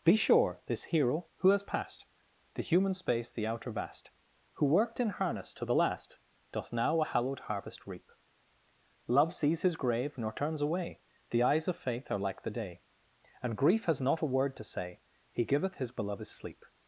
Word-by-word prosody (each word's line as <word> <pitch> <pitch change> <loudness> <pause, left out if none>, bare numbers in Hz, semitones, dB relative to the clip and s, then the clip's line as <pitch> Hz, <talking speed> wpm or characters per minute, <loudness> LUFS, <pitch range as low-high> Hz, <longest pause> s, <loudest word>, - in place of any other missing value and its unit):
Be 170 +4 +8
sure 220 - +4
this - - -2
hero 155 +1 +1
who 190 - +6
has 200 0 +5
passed 200 - -4 0.5
The - - -2
human 190 +2 +3
space 120 -10 -1
the 110 - -3
outer 115 +2 -3
vast 110 - -5 0.4
Who - - +1
worked 210 - +3
in 240 -3 +2
harness 195 -3 -2
to - - -5
the - - +1
last, - - +1 0.3
Doth - - -5
now 135 +8 +2
a - - +4
hallowed 130 -1 -1
harvest - - -6
reap. - - -11 1.0
Love 145 +7 +5
sees 160 -1 +2
his 180 -3 +4
grave, 130 0 -1
nor 110 -3 -2
turns 150 +5 -2
away 170 +4 -1 0.3
The 120 0 +3
eyes 155 +5 +4
of 180 - +1
faith 130 -7 -4
are 100 - +1
like 95 -1 -3
the - - -3
day, 105 -6 -6 0.6
And 115 -3 -2
grief 190 +11 +4
has 165 -3 +2
not 140 +4 +2
a 145 -5 0
word 135 0 +2
to - - -7
say 90 -4 -3 0.3
"He 120 - +1
giveth 180 +10 0
His 130 -3 -2
beloved 105 -4 -4
sleep." - - -7
145 Hz, 190 wpm, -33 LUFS, 120-170 Hz, 1.0 s, Be